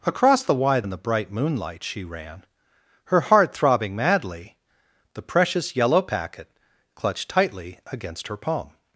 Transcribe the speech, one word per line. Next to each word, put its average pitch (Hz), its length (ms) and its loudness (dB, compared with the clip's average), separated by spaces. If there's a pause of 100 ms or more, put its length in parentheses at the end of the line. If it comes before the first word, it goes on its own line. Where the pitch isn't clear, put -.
Across 254 400 4
the 151 120 2
wide 131 320 2
in 101 100 -6
the 92 60 -6
bright 110 320 -2
moonlight 101 540 -4
she 98 220 -8
ran, 82 400 -12 (640)
her 180 120 4
heart 190 340 6
throbbing 110 440 2
madly, 107 580 -2 (600)
the 110 80 -10
precious - 520 0
yellow 127 260 4
packet 92 480 -8 (460)
clutched - 340 -6
tightly 92 520 -2 (100)
against 95 380 -10
her 104 80 -8
palm. 107 400 -8 (180)